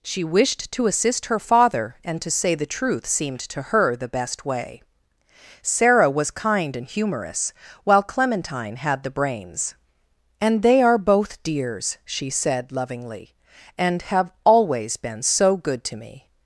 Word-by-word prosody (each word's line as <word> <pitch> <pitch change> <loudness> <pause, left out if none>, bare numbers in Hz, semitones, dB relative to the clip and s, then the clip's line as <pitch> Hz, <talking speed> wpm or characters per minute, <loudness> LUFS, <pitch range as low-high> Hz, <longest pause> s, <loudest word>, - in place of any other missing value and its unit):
She 185 - -4
wished 190 +11 +1
to 245 -3 0
assist 230 +5 +1
her 225 -2 0
father, 235 - +3
and 165 -1 -6
to 165 - -5
say 175 +2 +2
the 150 -2 -5
truth 240 - -3
seemed 135 -5 -1
to 140 - -8
her 195 - +2
the 125 +1 -8
best 125 +2 -6
way. 130 -4 -6 0.8
Sarah 235 -6 +5
was 150 +2 -1
kind 200 -11 -1
and 120 +2 -9
humorous, 210 +4 -3 0.3
while 200 -1 +6
Clementine 175 - -3
had 135 0 -3
the 135 - -6
brains. 115 - -4 0.6
"And 220 0 +1
they 250 +3 +7
are 235 -1 +6
both 205 0 +1
dears," 140 -7 -4
she 140 - -6
said, 130 -2 -2
lovingly, 120 - -9 0.4
"and 180 -1 0
have 185 -2 0
always 125 - +4
been 110 0 -10
so 190 +8 +4
good 145 -9 -5
to - - -5
me." 115 +4 -18
160 Hz, 155 wpm, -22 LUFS, 125-210 Hz, 0.8 s, they